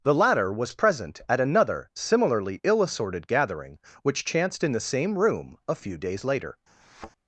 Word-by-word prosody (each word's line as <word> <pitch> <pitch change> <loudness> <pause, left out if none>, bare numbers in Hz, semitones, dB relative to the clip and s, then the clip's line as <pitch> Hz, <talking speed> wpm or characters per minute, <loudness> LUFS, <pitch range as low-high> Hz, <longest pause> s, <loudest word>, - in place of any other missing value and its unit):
The 145 +2 +4
latter 95 -8 +4
was 120 +4 -4
present 210 - +1
at 120 +2 +3
another 140 +12 +2
similarly 115 - +1
ill 210 +1 +4
assorted 90 - -4
gathering 70 +2 -1 0.2
which 140 - 0
chanced 175 +2 -1
in 160 - +2
the 110 - -1
same 140 - -2
room 65 - 0
a - - 0
few 95 -4 -10
days 95 +6 -6
later. 135 -1 -3
130 Hz, 165 wpm, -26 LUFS, -, 0.2 s, The